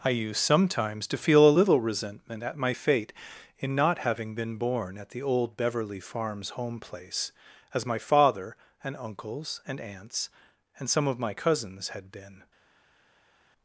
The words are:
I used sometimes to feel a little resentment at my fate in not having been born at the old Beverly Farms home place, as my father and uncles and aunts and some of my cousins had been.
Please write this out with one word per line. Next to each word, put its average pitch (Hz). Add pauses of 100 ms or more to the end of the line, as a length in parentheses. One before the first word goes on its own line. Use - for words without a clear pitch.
I 135
used 110
sometimes 117
to 139
feel 151
a 147
little 165
resentment 107
at 127
my 127
fate 123 (440)
in 135
not 151
having 110
been 113
born 113
at 101
the 123
old 123
Beverly 117
Farms 107
home 120
place, - (420)
as 123
my 117
father 117 (260)
and 139
uncles 117
and 135
aunts 101 (480)
and 139
some 147
of 127
my 117
cousins 101
had 95
been. 98 (1200)